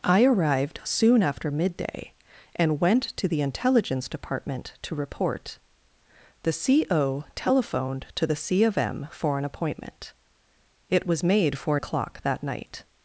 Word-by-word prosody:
I 185 +5 +6
arrived 155 - +3
soon 230 +1 +5
after 150 -3 -1
midday, 170 +5 -3 0.4
and 155 -3 +1
went 220 +9 +3
to 190 - 0
the 160 -4 -1
Intelligence 145 - +1
Department - - -6
to - - -6
report; 145 -2 -4 0.8
the 165 - +1
C 265 - +3
O 145 -4 +1
telephoned 135 - 0
to 165 - +1
the 155 -1 0
C. 185 +7 +2
of 225 -3 +2
M. 140 - -3
for 145 -3 -1
an 140 - -3
appointment. 150 +2 -7 0.8
It 185 - +2
was 170 -1 0
made 175 -5 +3
for 145 +1 0
o'clock 145 - -4
that - - -1
night. - - -7
165 Hz, 145 wpm, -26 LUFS, 145-200 Hz, 0.8 s, I